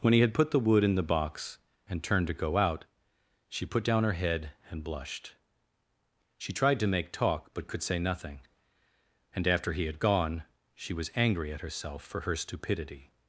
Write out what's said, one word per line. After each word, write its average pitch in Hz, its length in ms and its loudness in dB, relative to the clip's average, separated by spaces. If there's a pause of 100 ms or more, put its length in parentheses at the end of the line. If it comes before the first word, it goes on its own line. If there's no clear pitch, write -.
When 117 120 6
he 117 80 8
had 117 120 4
put 151 160 2
the 143 100 2
wood 110 240 6
in 101 120 4
the 92 80 2
box 78 560 -2 (280)
and 87 160 -4
turned 92 220 2
to 82 80 -4
go 80 240 -2
out, 87 280 0 (640)
she - 200 -8
put 113 160 -2
down 113 200 2
her 107 100 0
head 82 360 -2 (220)
and 80 120 -8
blushed. 73 520 -10 (1040)
She - 120 -8
tried 135 280 2
to 107 80 2
make 90 240 0
talk 92 420 0
but 85 140 -8
could - 160 -6
say 90 160 -2
nothing, 85 400 -4 (960)
and 92 120 0
after 87 260 2
he 82 120 -2
had 78 140 -6
gone 85 460 2 (300)
she - 200 -8
was 82 220 -4
angry 92 360 0
at 73 80 -8
herself 78 420 -10
for - 200 -8
her 87 120 -2
stupidity. 80 760 -8 (200)